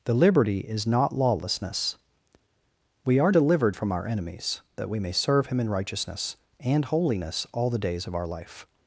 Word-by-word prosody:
The 120 - +1
liberty 120 - +5
is 110 +2 -5
not 120 +2 +3
lawlessness:' 125 - 0 1.1
we 130 0 +5
are 180 +7 +5
delivered 160 - +4
from 105 -3 -3
our 90 -2 -3
enemies, 100 -7 -4
that - - -6
we 110 0 -3
may 90 -3 -4
serve 140 +7 +3
Him 125 -1 -1
in 115 -2 -1
righteousness 95 -1 -4 0.2
and 145 +3 +1
holiness 125 - -1
all 120 +1 -1
the 120 - -1
days 85 -2 -3
of 90 - -9
our 85 0 -3
life.' 85 0 -12
115 Hz, 175 wpm, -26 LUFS, 95-135 Hz, 1.1 s, liberty